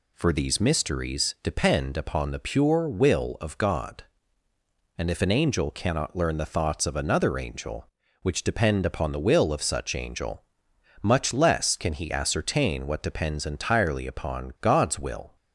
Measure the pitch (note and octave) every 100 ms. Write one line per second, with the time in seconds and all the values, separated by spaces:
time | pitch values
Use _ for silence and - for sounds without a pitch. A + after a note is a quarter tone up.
0 | _ _ F2 D2 C2+ - A2+ - - C#2
1 | B1+ C#2 - - - - G3 G#2 C2+ C#2+
2 | - D#2+ C#2+ C#2 - C3 D3 D#3+ E3 G2
3 | C#3 D#2+ B1 B1 D#2 - G#2 D#2 - -
4 | - _ _ _ _ _ _ _ _ -
5 | E2+ F2 F#2 A#2 D#3+ F#2+ D2 - F#2 D#2+
6 | D2+ F2+ E2+ D#2 D#2+ E2 D#2 D#2+ E2+ C#2+
7 | D2 D3+ D#3+ C2 B1 - - A1+ - _
8 | _ _ F#2+ - - - A2+ G#2 F2 -
9 | D#2 C#2+ E2+ E3 F#2 D2 - A#1 - -
10 | B1 A#1+ A1+ - _ _ _ _ _ -
11 | G2+ C3 - B2 D#3+ - - - F2+ D2+
12 | E2+ C2 C2+ - - D3+ B2+ C2+ C#2 D2+
13 | D#2 - D#2+ D2+ D#2 D2 - A#2 F2 C2+
14 | B1+ - D2 B1+ C2 - G#2+ D3+ G#2 -
15 | C#2 G#1 G1+ _ _